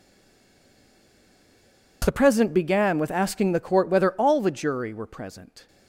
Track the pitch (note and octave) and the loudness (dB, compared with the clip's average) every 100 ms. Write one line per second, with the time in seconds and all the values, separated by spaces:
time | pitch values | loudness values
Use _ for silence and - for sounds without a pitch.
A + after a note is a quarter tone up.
0 | _ _ _ _ _ _ _ _ _ _ | _ _ _ _ _ _ _ _ _ _
1 | _ _ _ _ _ _ _ _ _ _ | _ _ _ _ _ _ _ _ _ _
2 | - - C#4 A3 G#3+ D#3+ D#3+ F#3+ G#3 D#3+ | -2 4 2 4 2 0 0 0 0 0
3 | D#3 F3 G3 - F#3+ E3+ - F#3+ E3+ F#3 | -2 -2 -4 -2 0 0 2 0 2 2
4 | F#3 - C4 D4+ F#3+ C#3 D3+ B2+ A#2 G#2+ | 2 2 2 2 0 -4 -6 -4 -8 -10
5 | G#2+ - G2 F#2+ F2+ - _ _ | -14 -14 -16 -16 -20 -20 _ _